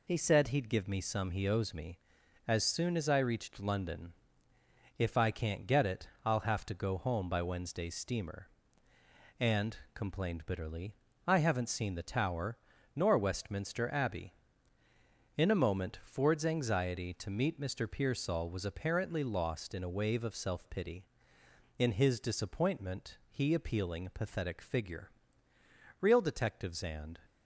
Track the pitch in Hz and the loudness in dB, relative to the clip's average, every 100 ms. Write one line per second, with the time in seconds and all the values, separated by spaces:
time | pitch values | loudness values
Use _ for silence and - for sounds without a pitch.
0 | - 175 - 151 123 143 113 113 95 95 | -2 -2 6 6 6 0 0 -2 0 -4
1 | - 104 92 92 98 110 107 80 80 - | -2 -2 -2 0 2 2 0 -6 -10 -12
2 | _ _ _ _ - 110 - - 175 170 | _ _ _ _ 0 2 2 0 0 2
3 | 151 139 127 113 - - 101 101 87 85 | 4 4 4 0 -4 -4 0 0 -2 -6
4 | 85 - _ _ _ _ _ _ - - | -8 -16 _ _ _ _ _ _ -20 -2
5 | 117 - 113 - 113 98 98 139 104 95 | 2 4 2 2 -2 -2 2 2 2 -2
6 | - - 110 110 117 104 - 90 98 95 | -10 -6 0 0 2 -2 -2 -4 -2 -2
7 | 131 117 90 90 87 90 87 - 85 - | 0 -2 0 0 0 -4 -6 -6 -6 -6
8 | - 120 82 - - _ _ _ _ _ | -4 -4 -4 -10 -18 _ _ _ _ _
9 | - - - _ 120 104 107 - - - | -20 -20 -20 _ 2 2 0 -4 -16 -6
10 | 101 98 92 85 - 87 80 82 98 - | -4 -2 -2 -4 -4 -4 -4 -6 -8 -12
11 | _ _ - 185 160 127 117 - 107 87 | _ _ 2 4 4 2 -2 -2 -2 -4
12 | - 123 98 85 95 117 _ _ _ 139 | -4 0 0 0 -4 -6 _ _ _ 0
13 | 196 151 98 - - 101 101 - 120 147 | 4 4 4 -2 -4 -6 -4 -4 -2 0
14 | 127 - 92 _ _ _ _ _ _ _ | -2 -4 -12 _ _ _ _ _ _ _
15 | _ _ _ - 175 208 120 95 92 - | _ _ _ 2 4 6 4 4 -2 -6
16 | - - 143 156 160 160 120 95 90 90 | -10 2 2 4 0 0 2 2 0 -2
17 | 90 87 - 101 143 165 139 - 113 - | -6 -8 -6 0 0 0 -6 -4 -4 0
18 | 135 120 - 82 85 90 98 - 160 170 | -2 -2 -2 -2 -2 -4 -6 -4 0 0
19 | 180 165 135 98 82 80 - 92 90 92 | 0 -2 0 0 0 -2 -6 -6 -2 0
20 | 107 117 113 - 95 87 - - 85 87 | 0 0 -2 -4 -4 -4 -4 -8 -6 -8
21 | - _ _ - - - _ - 123 98 | -14 _ _ -20 -20 -20 _ 0 0 4
22 | 139 120 - - 104 - 180 185 92 92 | 2 4 -2 -4 -6 0 0 0 -6 -6
23 | - - - - 143 165 - 113 90 82 | -8 -20 -14 -2 0 0 0 0 0 -2
24 | 90 - 107 - 87 85 - 127 98 82 | -6 -6 -4 -2 -4 -6 -2 -2 -2 -10
25 | - _ _ _ _ _ _ - - - | -12 _ _ _ _ _ _ -20 -20 0
26 | 196 240 170 - 110 - 92 82 82 78 | 6 6 6 0 -2 0 -8 -4 -6 -6
27 | 78 85 - _ | -8 -12 -16 _